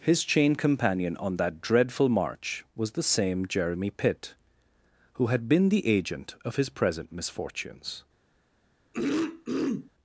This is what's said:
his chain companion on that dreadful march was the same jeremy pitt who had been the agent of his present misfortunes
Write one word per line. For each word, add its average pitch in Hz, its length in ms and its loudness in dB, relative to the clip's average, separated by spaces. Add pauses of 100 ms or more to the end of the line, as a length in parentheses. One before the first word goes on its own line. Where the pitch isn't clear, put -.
his 151 200 2
chain 147 320 4
companion 95 600 2
on 92 200 -2
that 85 240 -2
dreadful 127 480 4
march - 560 -2 (100)
was 110 180 -4
the 165 100 -4
same 92 420 0
jeremy 92 460 -2
pitt - 420 -2 (800)
who 123 140 0
had 113 200 -2
been 180 220 4
the 202 160 0
agent 95 480 0 (100)
of - 120 -6
his 139 140 -2
present 82 420 -2
misfortunes - 920 -10 (2000)